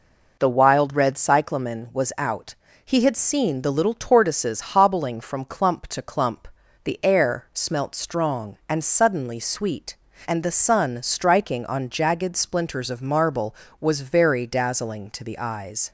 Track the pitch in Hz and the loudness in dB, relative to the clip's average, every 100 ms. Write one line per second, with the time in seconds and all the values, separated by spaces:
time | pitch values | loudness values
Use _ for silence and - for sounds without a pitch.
0 | _ _ _ _ 135 123 135 139 143 143 | _ _ _ _ 0 6 6 6 2 2
1 | 135 131 - 147 151 143 123 113 117 123 | 2 0 2 2 2 -4 -4 -6 -6 -4
2 | 131 - 135 107 - - _ _ - 262 | -4 -2 -4 -4 -8 -20 _ _ 0 2
3 | 254 226 - 294 220 135 139 139 190 233 | 4 2 -2 0 0 0 -2 0 0 -2
4 | - 240 185 143 120 110 - 190 196 185 | 4 4 4 0 -4 -6 0 4 4 4
5 | 135 120 - 135 135 - 190 160 - - | -4 -6 -8 -10 -8 0 0 0 -8 -10
6 | - - 127 - - - _ _ - - | -6 -2 -2 -2 -16 -20 _ _ -8 -2
7 | 190 190 131 120 _ - - 156 135 - | 2 4 2 0 _ -8 -4 -4 -4 -8
8 | - 170 160 127 107 - - 156 151 - | -6 -2 -2 -2 -8 -14 -4 -2 0 4
9 | 226 185 123 117 - - 202 143 - - | 2 2 -6 -6 -6 -4 -4 -4 -10 -18
10 | _ - - 170 170 - - 220 143 120 | _ -14 -4 -2 0 0 2 4 2 -2
11 | - - 180 185 - 123 117 135 127 - | -4 0 4 4 2 -6 -2 -4 -4 -2
12 | 156 170 180 180 - 175 170 135 123 120 | 0 0 -2 -4 -4 -4 -4 -6 -6 -6
13 | 135 151 160 131 110 - - _ 156 147 | -2 2 2 0 -4 -8 -20 _ -2 -2
14 | 135 170 165 127 120 127 123 120 113 107 | 0 4 4 2 0 -2 0 -2 -6 -8
15 | 98 - 113 - 117 107 98 107 - | -10 -12 -10 -6 -6 -6 -8 -8 -6